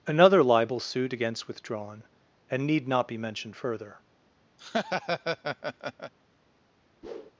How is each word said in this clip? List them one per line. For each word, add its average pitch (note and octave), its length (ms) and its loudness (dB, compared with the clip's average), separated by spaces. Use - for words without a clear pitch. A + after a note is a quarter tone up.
Another F3 360 8
libel A#2+ 360 4
suit B2+ 340 -4
against A#2 340 -6
withdrawn G#2+ 560 -12
and C3+ 160 -2
need D3 220 0
not B2+ 200 2
be A#2 120 -8
mentioned A2 360 -8
further. G#2+ 460 -8